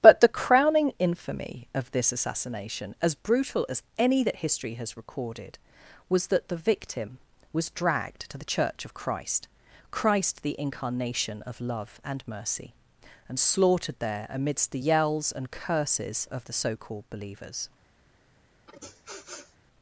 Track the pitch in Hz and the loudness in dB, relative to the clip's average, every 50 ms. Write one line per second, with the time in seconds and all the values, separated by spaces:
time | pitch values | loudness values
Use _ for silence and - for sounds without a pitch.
0 | - 226 - - 233 233 - - - - 247 262 285 311 311 311 302 277 - _ | 12 12 12 12 6 4 4 0 2 4 6 6 6 6 4 4 2 2 0 _
1 | 180 175 175 - - - 139 139 - - - 123 117 - - 135 123 - - 127 | 0 0 0 -2 -6 -8 -8 -6 -8 -10 -10 -12 -14 -6 -6 -6 -6 -2 -2 0
2 | 120 - 123 120 - 120 110 - - 127 120 104 101 110 - - 104 98 - _ | 0 0 -2 -2 -4 -4 -4 -6 -6 -6 -8 -8 -8 -8 -8 -8 -8 -10 -6 _
3 | - 170 151 _ _ 202 233 262 269 - - 202 151 - 127 - _ _ _ - | -2 -2 -2 _ _ 0 0 2 0 -2 -2 -4 -2 -2 -6 -10 _ _ _ 0
4 | 240 254 262 269 247 214 - - - 151 - - - 113 113 117 117 113 - 117 | 2 2 2 2 2 0 -2 -2 -2 -2 -2 -2 -4 -8 -8 -8 -10 -10 -10 -14
5 | - - - - 123 117 113 - 98 95 - - _ _ _ - - - - - | -18 -10 -8 -6 -6 -6 -8 -10 -12 -14 -16 -20 _ _ _ -20 -20 -20 -20 -20
6 | _ _ 185 180 - - 196 175 - - 175 165 160 226 214 - - - - 127 | _ _ 0 0 2 2 0 0 0 -2 -8 -2 2 0 0 0 -2 -10 -8 -8
7 | 107 101 127 - - _ _ _ - _ - 160 165 - _ - 170 175 151 120 | -8 -8 -12 -18 -20 _ _ _ -20 _ -4 -4 -4 -4 _ -2 0 0 0 0
8 | 95 - - - - - - 135 - - - - 143 - - - - - - - | -4 -6 -10 -14 -14 -12 -12 -12 -8 -4 -2 0 0 -2 -2 -8 -14 -14 -14 -8
9 | - - 113 85 - - - - - - _ _ _ _ - - - _ - - | -4 -4 -4 -4 -4 -4 -4 -4 -4 -8 _ _ _ _ -20 -20 -20 _ -6 0
10 | - 220 208 202 185 - - - - 147 143 - 143 139 - - - 120 123 123 | 2 2 4 4 0 -2 -6 -4 -6 -6 -4 -2 -4 -4 -4 -4 -6 -4 -2 -2
11 | 127 120 120 - - - 107 107 104 123 117 - 120 120 120 110 104 104 - - | -2 -2 -2 -4 -4 -4 -6 -10 -10 -12 -10 -6 -6 -4 -4 -4 -6 -10 -14 -14
12 | - 143 135 135 - - 110 101 110 - - - - - - _ _ _ _ _ | -10 -8 -8 -8 -8 -10 -12 -8 -6 -6 -6 -8 -8 -14 -18 _ _ _ _ _
13 | - - - - _ - 131 131 - - - 190 190 185 185 175 - - 135 _ | -20 -20 -20 -20 _ -8 -4 -2 0 0 4 4 6 6 6 4 0 -6 -6 _
14 | 120 110 104 104 110 - - 135 139 147 139 - - - - 131 131 151 160 156 | -4 -4 -4 -4 -6 -6 -4 -2 -2 -2 0 0 -2 -2 -2 -2 2 2 4 4
15 | 156 151 156 156 151 - - 135 131 - - - - - 170 156 147 143 - - | 4 2 0 -2 -4 -4 -6 -6 -8 -8 -10 -10 -4 -2 0 0 0 -2 -2 -4
16 | 107 107 107 - - - - 127 - - - - - 123 110 - - - 113 104 | -4 -6 -6 -8 -8 -6 -8 -10 -8 -6 -6 -4 -2 -2 -4 -4 -8 -12 -12 -12
17 | 107 _ - 104 101 101 98 - - - - - - - _ _ _ _ _ _ | -10 _ -10 -10 -10 -10 -12 -14 -14 -12 -10 -10 -10 -10 _ _ _ _ _ _
18 | _ _ _ _ _ _ _ _ _ _ _ _ _ - - - - - - - | _ _ _ _ _ _ _ _ _ _ _ _ _ -20 -20 -20 -20 -20 -20 -20
19 | _ - - 339 - - - - - - _ _ _ _ _ _ | _ -18 -18 -18 -16 -16 -18 -18 -18 -20 _ _ _ _ _ _